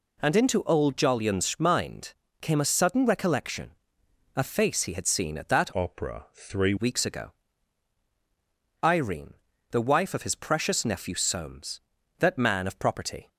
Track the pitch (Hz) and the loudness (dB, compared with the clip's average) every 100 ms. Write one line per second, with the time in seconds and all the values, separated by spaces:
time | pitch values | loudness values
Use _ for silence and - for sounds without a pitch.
0 | _ _ 147 180 254 202 - 160 147 135 | _ _ 2 4 4 2 2 4 4 4
1 | 139 123 107 98 - - 165 156 73 53 | 2 2 2 0 -2 0 2 2 0 -10
2 | - _ _ _ - 151 143 - 185 254 | -16 _ _ _ 0 2 2 2 2 2
3 | 247 190 185 131 - - 60 _ _ _ | 2 2 0 0 -2 -10 -12 _ _ _
4 | _ _ _ - 135 - 214 - - 90 | _ _ _ -6 -2 0 0 0 -4 -4
5 | - - 82 76 - 135 175 92 87 - | -2 -2 -2 -6 0 0 0 -2 -4 -6
6 | 65 57 - - - 98 95 98 120 - | -10 -10 -16 -20 -10 0 2 2 0 -2
7 | 107 - 53 _ _ _ _ _ _ _ | -4 -6 -14 _ _ _ _ _ _ _
8 | _ _ _ _ _ _ _ _ 156 175 | _ _ _ _ _ _ _ _ 2 2
9 | 117 78 71 - _ _ _ 120 113 147 | 0 -4 -8 -20 _ _ _ -2 4 2
10 | 190 - - - - 160 - - 120 92 | 2 -4 -4 -6 -2 -2 0 -2 -2 -4
11 | - 90 - 92 76 67 - - _ _ | -4 -4 -4 -4 -8 -12 -14 -14 _ _
12 | _ _ 170 131 120 95 92 - 127 - | _ _ 0 4 2 2 -2 -2 -2 -2
13 | - - - | -8 -10 -16